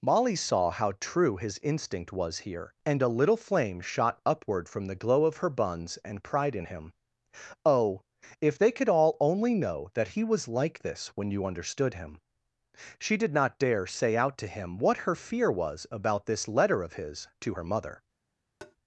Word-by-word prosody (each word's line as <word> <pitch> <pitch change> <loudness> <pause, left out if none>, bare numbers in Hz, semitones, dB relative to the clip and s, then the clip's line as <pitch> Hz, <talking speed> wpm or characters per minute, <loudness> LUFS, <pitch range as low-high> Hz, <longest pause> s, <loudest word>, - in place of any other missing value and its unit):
Molly 235 -2 +4
saw 90 - +2
how 105 +1 -1
true 175 0 +2
his 105 -3 -6
instinct 145 - -4
was - - -3
here; - - -10
and 140 -3 +2
a 120 -2 +2
little 210 - +5
flame 155 - -1
shot - - 0
upward - - 0
from 105 - -7
the 95 0 -7
glow 125 - +4
of 160 -1 +1
her 180 +3 0
buns 85 - -3
and 100 -1 -12
pride 145 +2 0
in 95 -4 -6
him. 85 -1 -13 0.7
Oh, 100 -5 +4 0.4
if 150 -1 +2
they 220 +3 +6
could 270 +1 -2
all 160 -1 +6
only 195 +12 +3
know 195 -7 -2
that - - +1
he 215 - -2
was 220 - 0
like 130 +7 -2
this - - -6
when 100 0 -4
you 100 -1 -2
understood 95 +8 -2
him! 80 -4 -14 0.8
She 215 - +2
did 225 -6 0
not 140 -3 +2
dare 125 -8 +2
say 110 +4 0
out 135 +3 +2
to 110 - -7
him 90 -4 -9
what 225 - +3
her 180 - 0
fear 235 +7 0
was - - -4
about 105 -2 -2
this 110 -1 -1
letter - - +4
of - - -9
his 75 0 -9
to - - -4
her - - -8
mother. - - -5
125 Hz, 190 wpm, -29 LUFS, 95-160 Hz, 0.8 s, they